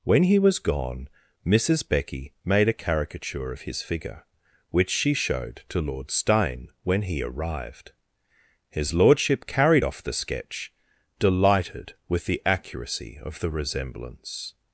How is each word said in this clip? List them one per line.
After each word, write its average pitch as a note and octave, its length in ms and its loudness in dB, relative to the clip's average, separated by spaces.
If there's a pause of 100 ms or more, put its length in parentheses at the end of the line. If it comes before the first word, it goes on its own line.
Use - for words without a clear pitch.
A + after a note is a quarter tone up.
When B2 200 6
he G3 160 6
was G3 180 4
gone, C2 520 -4 (360)
Missus A2+ 380 2
Becky C#2 500 -2 (100)
made G#2 240 4
a A2 140 -2
caricature D2 680 -4
of C2 100 -10
his - 220 -8
figure, - 420 -8 (460)
which F#2 180 2
she - 240 0
showed B1+ 560 -4
to F#2 100 -2
Lord C2+ 300 -6
Steyne C#2+ 600 0 (140)
when F#2+ 200 0
he F2 180 -4
arrived. B1+ 720 -8 (760)
His D#2 260 -4
lordship B2+ 500 4
carried D3 400 2
off - 180 -6
the C2 120 -6
sketch, - 580 -8 (460)
delighted F#2+ 760 2 (120)
with F2 160 0
the - 220 -2
accuracy C2+ 760 -4
of - 180 -10
the E2+ 100 0
resemblance. C2+ 1040 -8 (200)